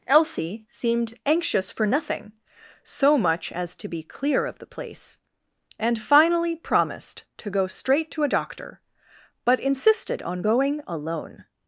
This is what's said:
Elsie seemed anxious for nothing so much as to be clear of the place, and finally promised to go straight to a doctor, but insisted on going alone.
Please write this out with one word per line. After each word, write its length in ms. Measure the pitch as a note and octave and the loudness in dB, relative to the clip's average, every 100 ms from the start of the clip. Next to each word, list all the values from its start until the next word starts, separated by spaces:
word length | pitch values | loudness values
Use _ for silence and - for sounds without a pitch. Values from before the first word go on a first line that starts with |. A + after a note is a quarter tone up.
| - | 6
Elsie 580 | D4 D#4 - E3 A3 - | 4 4 -2 -4 -6 -6
seemed 440 | - A#3 A#3 A3+ - | -2 0 0 -2 -4
anxious 460 | - E4 - - C4+ | 0 0 2 -2 -2
for 140 | - | -2
nothing 460 | G#3 C4+ - - G#3+ _ _ - - - | 0 0 -2 -6 -6 _ _ -20 -20 -16
so 340 | - - C#4 D4+ | -8 2 4 4
much 340 | F3 E3 - | 2 0 -4
as 240 | F3 F3+ | -6 -6
to 120 | - F3+ | -6 -6
be 140 | E3 | -8
clear 460 | - - C#4+ B3+ C#3+ | -8 -4 0 2 0
of 100 | - | -6
the 80 | |
place, 540 | - - B2 - - - _ _ _ _ _ - | -12 -8 -8 -8 -10 -12 _ _ _ _ _ -4
and 240 | A#3 A3+ | -2 -2
finally 540 | - C#4+ E4 E4+ E4+ | 6 6 6 2 0
promised 720 | E4 - G3 D#3+ - - - _ - | -4 0 2 2 -2 -6 -8 _ -10
to 140 | G3+ | -4
go 160 | F#3+ F#3 | -2 -2
straight 420 | - - D4 D#4+ | -4 0 0 0
to 140 | - | -2
a 60 | D4 | 0
doctor, 520 | G3 D3+ - - - _ _ _ - _ _ | 0 -2 -12 -14 -16 _ _ _ -20 _ _
but 140 | - B3+ | 0 2
insisted 600 | C4+ C4 A4 G#4+ - - | 2 4 4 4 -2 -4
on 180 | - F3+ | -4 -2
going 420 | G3 A#3 C#4 D4 - | 0 2 0 -2 -6
alone. 580 | E3 D3+ E3 - - - _ | -6 -4 -4 -6 -14 -20 _